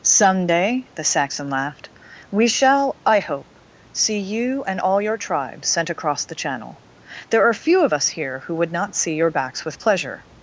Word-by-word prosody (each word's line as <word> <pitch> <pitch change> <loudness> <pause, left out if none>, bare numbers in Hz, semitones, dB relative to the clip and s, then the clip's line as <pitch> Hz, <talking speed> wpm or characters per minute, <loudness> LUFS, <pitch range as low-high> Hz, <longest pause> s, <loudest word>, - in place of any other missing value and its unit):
"Some 190 -3 +6
day," 195 +10 +1
the 155 - -8
Saxon 140 -1 0
laughed, 140 +1 -5 0.4
"we 220 +4 +3
shall, 270 +3 +3
I 215 - +5
hope, 145 -7 -8 0.3
see 215 -2 +1
you 240 +7 -3
and 190 -1 -4
all 190 +2 +1
your 215 +2 -2
tribe - - -5
sent - - +1
across - - -2
the - - -12
Channel. - - -7 0.5
There 225 - +5
are - - +3
few 345 - +3
of 280 - +3
us 145 -3 +3
here 130 0 -6
who 170 - -5
would 170 0 -1
not 200 +4 -4
see 165 - +1
your 165 +1 +2
backs 130 -4 -4
with 155 -3 -8
pleasure." 205 -5 -1
190 Hz, 190 wpm, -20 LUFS, 155-225 Hz, 0.5 s, Some